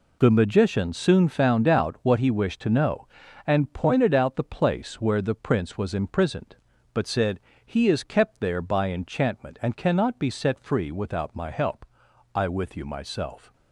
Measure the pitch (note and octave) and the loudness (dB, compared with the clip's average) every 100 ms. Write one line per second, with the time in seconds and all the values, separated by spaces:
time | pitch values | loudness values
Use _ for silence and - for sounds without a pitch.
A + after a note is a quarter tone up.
0 | _ _ B2 A2+ G#2+ F#3+ A3+ - F2 E2 | _ _ 4 6 4 4 4 0 -4 -2
1 | - F#3 E3+ - C3 A#2 B2 D#3 D#2+ - | 4 4 4 2 2 2 2 2 0 -4
2 | B2+ A#2 C3 G#2 F#2+ - A2 A#2+ C#3+ - | 0 2 2 0 -2 -4 0 2 0 -4
3 | - - - - - D3 C#3+ - D3+ C4 | -12 -20 -20 -10 0 0 0 -2 0 2
4 | A#3 C#3 B2+ - - - C3 C#2 - - | 4 2 0 -4 -8 -2 -2 -2 -10 -4
5 | A2+ G#2 G2 G#2+ - A2 F2+ - G2 G2 | -2 0 -2 -6 -2 -2 -2 -6 -4 -2
6 | G2 - F#3 - - - _ _ _ - | -2 0 -2 -2 -14 -20 _ _ _ -6
7 | G#2 - G#2+ F#2+ _ _ _ A3+ A#3 D3+ | -4 -2 -2 -2 _ _ _ 0 2 0
8 | - - G#3+ _ F#2+ F2 F2 G2+ G2 F2+ | 0 0 0 _ -4 -4 -2 -2 0 -4
9 | F2 - C3 A#2+ - - A#2 - F3+ F3 | -8 -4 -4 -4 -16 -6 -6 -4 -2 0
10 | A#3 - B2+ - C#3 B2+ - C3+ D#2 F2 | -2 -2 -6 -2 -4 -4 -4 -4 -2 -6
11 | G2+ F2 D2+ E2+ E2 - C#3 - - _ | -6 -6 -8 -10 -10 -4 -4 -6 -18 _
12 | _ _ _ G2 F#2+ F#2 F2+ F#2 C#2+ C#2+ | _ _ _ -4 -2 -4 -6 -8 -10 -10
13 | - - D2 - _ _ _ | -10 -8 -8 -10 _ _ _